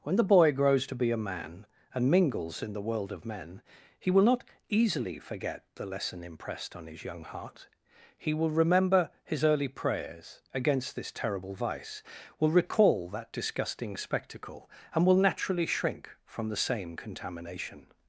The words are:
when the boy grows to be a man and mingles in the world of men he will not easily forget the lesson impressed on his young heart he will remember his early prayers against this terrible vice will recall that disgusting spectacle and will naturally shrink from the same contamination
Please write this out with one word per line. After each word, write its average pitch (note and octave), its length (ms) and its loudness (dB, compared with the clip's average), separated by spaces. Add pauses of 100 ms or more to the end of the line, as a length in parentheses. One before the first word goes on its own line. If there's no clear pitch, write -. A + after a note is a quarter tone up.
when D#3+ 120 0
the G#3 160 4
boy E3+ 200 8
grows C#3 360 4
to B2 100 -6
be A#2+ 160 2
a A#2 60 0
man F2+ 480 -6 (280)
and B2+ 160 2
mingles A#2+ 520 2
in G#2+ 100 -4
the G2+ 160 -6
world G#2 240 -2
of E2+ 140 -10
men F#2+ 360 -10 (380)
he F3+ 100 -2
will F#3+ 140 6
not B3 220 4 (240)
easily D3+ 500 0
forget F#2+ 460 -8 (100)
the G#2+ 100 -6
lesson F#2+ 380 -6
impressed E2+ 500 -10
on E2 140 -10
his D#2+ 160 -14
young E2+ 220 -8
heart - 420 -14 (500)
he D#3 160 -4
will D#3 160 0
remember F3 600 4 (160)
his C#3+ 180 -2
early D3+ 240 4
prayers E2+ 760 -6 (120)
against C3 420 0
this - 160 -8
terrible G2 420 -4
vice G2+ 480 -6 (380)
will D#3 120 2
recall E3 580 4
that A2 240 -10
disgusting G#2+ 640 -4
spectacle - 720 -8 (240)
and E3+ 120 4
will F#3 120 6
naturally F3+ 480 2
shrink - 420 -4 (160)
from A2 240 -6
the G#2+ 160 -2
same F2+ 320 -4
contamination F2 960 -10 (180)